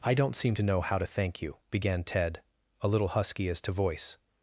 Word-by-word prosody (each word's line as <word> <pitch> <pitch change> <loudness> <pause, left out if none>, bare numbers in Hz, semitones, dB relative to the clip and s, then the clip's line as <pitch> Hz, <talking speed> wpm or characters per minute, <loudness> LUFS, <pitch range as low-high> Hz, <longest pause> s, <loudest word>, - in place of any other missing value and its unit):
"I 120 - +4
don't 135 0 +2
seem 120 -4 +3
to 105 - -1
know 100 -3 +3
how 95 +3 0
to 100 - -2
thank 95 -3 -3
you," - - -6
began 95 -4 0
Ted, 85 -3 -1 0.4
a - - +1
little 105 -2 +3
husky 100 -1 +1
as 90 -1 +1
to 100 - -1
voice. 95 0 0
100 Hz, 230 wpm, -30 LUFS, 90-105 Hz, 0.4 s, I